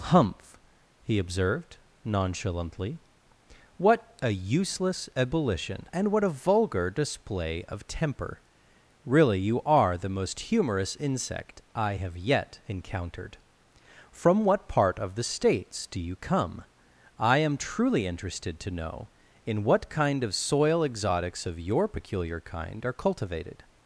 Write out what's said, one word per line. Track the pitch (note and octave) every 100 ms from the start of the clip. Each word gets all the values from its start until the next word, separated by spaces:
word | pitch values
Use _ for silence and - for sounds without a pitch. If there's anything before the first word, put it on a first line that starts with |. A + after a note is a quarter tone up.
"Humph!" | - F3+ G#2 - - - _ _ _ _
he | - G#2+
observed, | F2+ F2+ F#2 C#3+ - - _ _
nonchalantly. | A#2 G2+ F#2 F2 G2+ E2+ E2+ - F#2+ D#3+ _ _ _ _ _ - - -
"What | F#3+ A3+ - -
a | A#2+
useless | G2 F#2+ C#3+ F#3+ - F#3 F3+ -
ebullition, | - B2+ D#3+ C#3 - - G2 -
and | E3+ G#3
what | G#3
a | G3
vulgar | C3+ F3+ G#3 A3+ F#2 F2+
display | G#2 D3 - - F#2+ E2 E2
of | - G#2 -
temper! | - D#3+ - - - _ _ _ _ _ _
Really | C3 C#3+ C#3+ F#2+
you | G2+ A#2
are | - D3+ G2 F2+
the | G2
most | F#2+ F#2 -
humorous | - A3+ D3 G2 F#2+
insect | - D3 C3 - F2 - - _
I | A#2+ G#2 G2
have | F#2 F2
yet | F#2+ C3 - - -
encountered. | F#2+ - F#2+ F2 - - - _ _ _ _ - - -
From | - E3+ G3+
what | G#3 G3+ -
part | - G2 F2+
of | G2+ G2
the |
States | - - A#3+ B2 - - -
do | G2
you | E2+
come? | F#2 - F3+ F#2 F#2 - _ _ _ - -
I | A2 C#3
am | D#3 C#3+
truly | - - B3+ F#3+
interested | F#2 E2+ F#2 - - D#2
to | G#2
know | F2+ D#2+ - - _ _ _ -
in | G#2+
what | G#2 A#2+ -
kind | - C#3+ C#3
of | A#2
soil | - - C#3+ D3+ E3+
exotics | D3+ A2+ G2+ F2 F2+ - -
of | E2+
your | E2+ B2+ G#3+
peculiar | - - G2 E2+ E2
kind | - E2+ E2+ G2+
are | B2
cultivated. | - G3 F#3 F#2 E2 - - - _